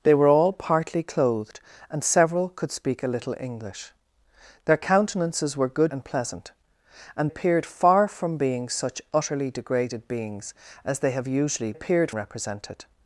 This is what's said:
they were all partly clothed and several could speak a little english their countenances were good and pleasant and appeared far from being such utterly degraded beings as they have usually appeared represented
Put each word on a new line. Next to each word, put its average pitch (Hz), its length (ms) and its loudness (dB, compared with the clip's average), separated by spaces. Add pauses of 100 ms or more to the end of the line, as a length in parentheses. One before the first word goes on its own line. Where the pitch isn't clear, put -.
they 151 120 8
were 143 120 6
all 156 240 6
partly 165 520 -2
clothed 120 560 -2 (320)
and 151 120 -6
several 175 460 2
could 160 220 -8
speak - 320 -4
a 127 100 -2
little 120 260 -6
english 110 540 -12 (720)
their 156 120 4
countenances 170 800 0
were 135 120 2
good 156 260 2
and 139 140 -8
pleasant - 480 -6 (640)
and 147 160 -2
appeared 170 400 0
far 190 420 4
from 165 300 -6
being 127 320 -2
such - 320 -6 (100)
utterly 143 380 -2
degraded 123 580 -4
beings 107 460 -8 (320)
as 139 140 -4
they 139 120 0
have 131 160 -4
usually 131 460 -2
appeared 170 420 0
represented 104 760 -10 (180)